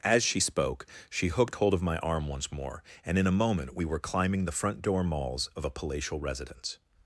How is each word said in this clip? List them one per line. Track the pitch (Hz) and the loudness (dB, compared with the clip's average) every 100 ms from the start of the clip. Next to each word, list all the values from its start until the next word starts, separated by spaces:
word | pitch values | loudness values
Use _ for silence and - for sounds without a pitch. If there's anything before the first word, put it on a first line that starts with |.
As | 101 120 | 4 4
she | 117 98 | 4 2
spoke, | - - 67 65 - - - | 0 2 0 -2 -12 -18 -8
she | - 90 | -2 0
hooked | 78 80 | 2 0
hold | - 101 | 4 2
of | 92 | 4
my | 85 82 | 0 0
arm | 82 80 73 | 0 -2 -2
once | 69 - | -4 -6
more, | 73 67 - - - | -6 -8 -10 -16 -12
and | - 92 | 0 4
in | 95 | 4
a | 95 | 4
moment | 113 95 64 | 4 2 -2
we | 90 | -4
were | 82 78 | -2 -2
climbing | - 92 92 95 | 0 2 2 2
the | 90 - | 0 0
front | 101 104 | -2 0
door | 107 92 | 0 2
malls | 90 76 64 64 - | 2 0 -2 -4 -6
of | - | -4
a | 71 | -6
palatial | - 76 73 - 76 | -4 -4 -4 -4 -4
residence. | 69 67 67 - - - _ _ | -4 -6 -10 -10 -10 -10 _ _